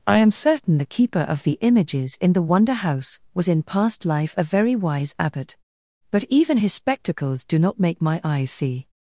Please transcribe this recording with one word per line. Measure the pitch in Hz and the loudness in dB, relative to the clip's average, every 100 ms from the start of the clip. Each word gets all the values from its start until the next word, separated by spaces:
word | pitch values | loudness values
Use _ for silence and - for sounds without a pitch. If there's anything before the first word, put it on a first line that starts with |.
| - | 2
"I | 208 | 4
am | 220 | 4
certain | - 302 311 - 151 | 4 0 0 0 0
the | |
Keeper | 143 - 240 180 | 0 0 0 0
of | 147 151 | -4 -2
the | 151 147 | -2 0
Images | 233 240 156 139 131 - | 2 2 2 -2 -4 0
in | 180 | 0
the | 180 | 2
Wonder | 160 180 226 | 2 2 2
House | 240 185 135 131 - - | 0 -2 -4 -6 -10 -8
was | 180 175 | -4 0
in | 165 | 0
past | - 196 220 - | 0 -2 -2 -2
life | 170 151 156 | -2 -2 -2
a | - | -4
very | 160 196 226 | -2 0 0
wise | 247 180 143 143 - | 0 -2 -2 -6 -4
Abbot. | 160 143 131 - _ _ _ _ _ | -4 -4 -12 -16 _ _ _ _ _
But | 208 - | -4 2
even | 269 320 262 | 2 2 2
his | 202 | 0
spectacles | - - - - 160 139 131 | 0 -4 -4 -4 -4 -4 -4
do | - 160 | 0 2
not | 180 214 | 2 2
make | 175 165 | -2 0
my | 160 165 | -2 -2
eyes | 156 143 131 | -2 -2 -2
see. | - 139 127 - _ | -2 -4 -4 -10 _